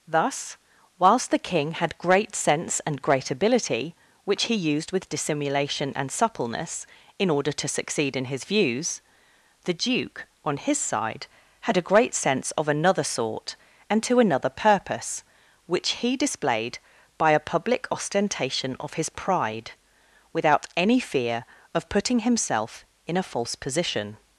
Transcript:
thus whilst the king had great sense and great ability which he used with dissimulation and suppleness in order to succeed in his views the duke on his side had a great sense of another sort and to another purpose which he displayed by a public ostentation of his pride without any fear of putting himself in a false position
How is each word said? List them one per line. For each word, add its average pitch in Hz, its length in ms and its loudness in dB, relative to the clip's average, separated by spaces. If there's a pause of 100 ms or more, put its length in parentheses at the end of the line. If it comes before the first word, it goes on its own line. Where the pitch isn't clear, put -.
thus 165 500 -2 (420)
whilst 202 320 4
the 311 80 2
king 160 340 -2
had 160 240 -4
great 185 380 2
sense 165 500 0
and 147 160 -4
great 135 300 2
ability 156 640 0 (280)
which 196 200 0
he 233 120 0
used 156 360 0
with 185 180 -4
dissimulation 143 880 -2
and 135 160 -4
suppleness - 720 -4 (320)
in 196 120 2
order 143 220 0
to - 160 -6
succeed - 480 -4
in 127 100 -4
his 127 180 -6
views 170 580 0 (640)
the 180 80 -2
duke 202 520 -4 (180)
on 143 140 -2
his 285 220 0
side - 480 -4 (340)
had 196 160 0
a 175 100 -2
great 214 280 4
sense - 360 0
of 151 160 -2
another 156 360 2
sort - 520 -4 (320)
and 220 140 2
to 247 180 4
another 143 300 4
purpose - 760 0 (420)
which - 240 -2
he 247 260 0
displayed 123 640 -2 (400)
by 156 140 6
a 151 80 6
public - 520 -2
ostentation 135 880 -2
of - 140 -10
his 160 160 -2
pride 117 600 -2 (600)
without 160 340 4 (100)
any 220 240 4
fear 120 440 -2 (300)
of 165 140 -2
putting 226 320 0
himself 208 680 0 (200)
in 170 100 -2
a 190 60 2
false - 340 -6
position 120 600 -4 (240)